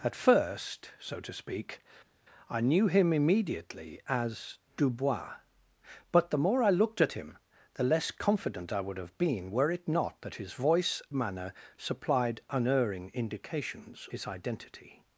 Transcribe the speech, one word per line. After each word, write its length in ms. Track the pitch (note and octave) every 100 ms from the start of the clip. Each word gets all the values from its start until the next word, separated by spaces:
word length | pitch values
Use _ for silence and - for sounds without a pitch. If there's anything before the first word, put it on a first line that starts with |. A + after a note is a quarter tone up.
At 120 | B2+
first, 760 | - - A3+ F2+ G2 - - - -
so 200 | - F#2
to 140 | -
speak, 480 | - - G2 - - _ - - _ - - -
I 120 | A#2
knew 260 | A#2+ E3+ G#3+
him 260 | F#3 F3
immediately 840 | D#3 D3 G#3+ F3+ F2 - - A2+ - -
as 500 | B2+ A#2+ A2 - - _
Dubois, 600 | - C#3 A#2+ C3+ G#2 - - _ _ _ _ - - _
but 200 | F3 -
the 80 | D3
more 240 | E3 B3+
I 80 | A3+
looked 300 | F3+ A3 -
at 100 | D3+
him 240 | G#2 D#2 - _ _ _
the 80 | -
less 300 | B2+ D#3+ -
confident 580 | - - G#3 C3+ G2+ F2
I 100 | G2+
would 160 | G2 F#2
have 220 | F2+ _
been 320 | F3 G#2+ F#2
were 200 | G#2+ D3+
it 160 | F3 -
not 340 | D#3+ G2 -
that 160 | E2+ -
his 160 | F2+
voice 500 | - C3+ E3+ F3 - -
manner 400 | C#3 A2 F#2 F#2 - - -
supplied 640 | - B2 - C3+ A#2+ A#2 -
unerring 600 | C3+ A#2+ C3+ A#2 F#2+ F#2
indications 1000 | B2 A2+ G#2 - D#3 - A#2+ - - -
his 200 | A2+ -
identity. 760 | F#2+ A#2+ A2+ - - - - _